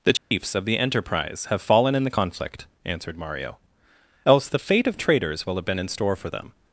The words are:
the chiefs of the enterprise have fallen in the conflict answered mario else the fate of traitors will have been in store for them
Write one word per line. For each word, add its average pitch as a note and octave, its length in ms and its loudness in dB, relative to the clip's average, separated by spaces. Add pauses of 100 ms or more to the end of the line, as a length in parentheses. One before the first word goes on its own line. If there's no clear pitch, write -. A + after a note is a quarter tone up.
the - 100 4
chiefs - 440 -2
of G2 100 0
the A2 140 0
enterprise G#2+ 720 -2
have G2 100 0
fallen B2 360 4
in C3+ 80 2
the B2+ 120 -2
conflict - 520 -2 (180)
answered E2 320 -8
mario D2+ 400 -8 (680)
else C#3 220 6
the C#3+ 100 -2
fate G#3 300 2
of A3+ 100 -4
traitors E2 480 0
will F#2 80 -4
have F2+ 120 -4
been F#2+ 120 -2
in F2+ 80 -2
store G2 300 -2
for F#2 140 -8
them - 220 -10 (200)